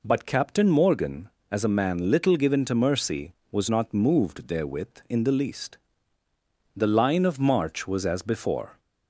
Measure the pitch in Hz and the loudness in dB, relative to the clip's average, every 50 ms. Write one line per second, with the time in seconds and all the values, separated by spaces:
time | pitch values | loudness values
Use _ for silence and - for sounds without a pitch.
0 | - 110 120 - - - - 131 135 - _ 208 208 202 160 143 170 190 156 - | 2 0 0 0 0 -2 -2 -2 -2 0 _ 2 4 4 4 4 4 4 2 0
1 | 80 69 69 71 95 - _ _ _ _ 101 104 107 107 101 101 98 92 90 87 | -2 -6 -6 -10 -12 -16 _ _ _ _ -4 -2 0 0 0 2 0 0 0 0
2 | 87 95 123 170 - 190 180 151 139 139 139 143 131 - 123 117 120 139 139 127 | 0 2 0 2 4 2 2 2 2 2 2 0 0 0 0 2 2 2 0 0
3 | - - 78 71 73 87 - _ _ _ - 101 98 107 113 113 110 _ - 101 | -2 -4 -6 -6 -6 -12 -16 _ _ _ -4 -4 -2 0 0 -2 -2 _ -2 0
4 | 104 135 175 156 104 78 - - 64 64 85 80 78 69 67 71 73 _ _ - | 2 2 2 2 0 0 -4 -14 -10 -6 -4 -4 -4 -4 -6 -8 -8 _ _ -20
5 | _ _ 120 117 113 135 135 131 143 - - - - - - _ _ _ _ _ | _ _ -2 0 0 0 0 0 -2 -4 -8 -12 -16 -16 -18 _ _ _ _ _
6 | _ _ _ _ _ _ _ _ _ _ _ _ _ _ _ 101 107 107 104 113 | _ _ _ _ _ _ _ _ _ _ _ _ _ _ _ -2 0 2 4 2
7 | 117 135 156 180 185 185 151 131 135 139 131 107 80 80 - - - - 95 95 | 2 2 2 2 0 0 0 0 2 2 2 2 0 -2 -6 -10 -6 -4 -4 -2
8 | 95 90 87 90 - 107 113 - - 101 76 62 50 - - _ _ _ _ _ | -2 -2 -4 -4 -4 -4 -6 -4 -2 -4 -4 -4 -6 -10 -18 _ _ _ _ _
9 | _ | _